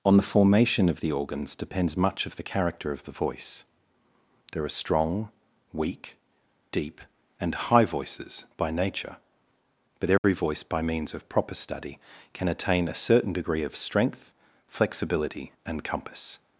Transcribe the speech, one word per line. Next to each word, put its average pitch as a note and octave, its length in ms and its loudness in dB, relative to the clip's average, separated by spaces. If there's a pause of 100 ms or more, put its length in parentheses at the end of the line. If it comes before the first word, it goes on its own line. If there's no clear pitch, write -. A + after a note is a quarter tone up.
On G2 140 8
the G2 60 8
formation G2+ 640 4
of D#2+ 100 -2
the D#2+ 120 -2
organs C#2+ 440 -4
depends F2 400 -2
much F#2 300 0
of - 100 -10
the - 140 -12
character F2 420 -2
of C#2 140 -8
the C#2+ 60 -12
voice. - 540 -6 (840)
There D#2 120 -4
are D2 160 -2
strong, E2 500 0 (440)
weak, - 420 -4 (560)
deep, D2+ 300 -4 (380)
and F2 160 -2
high A#2+ 300 6
voices C#2 600 -8 (120)
by E2 120 0
nature; F#2 460 -4 (840)
but F2+ 140 0
every G2 220 4
voice, D#2 280 -2
by D#2+ 200 -2
means D#2+ 340 -2
of - 120 -14
proper - 280 -2
study, C#2+ 420 -8 (340)
can - 160 -4
attain F2 400 0
a - 140 -4
certain A#2 320 4
degree E2 320 -2
of C#2+ 100 -6
strength, - 600 -2 (340)
flexibility, D#2 880 -2 (120)
and D#2 160 -6
compass. - 580 -8 (200)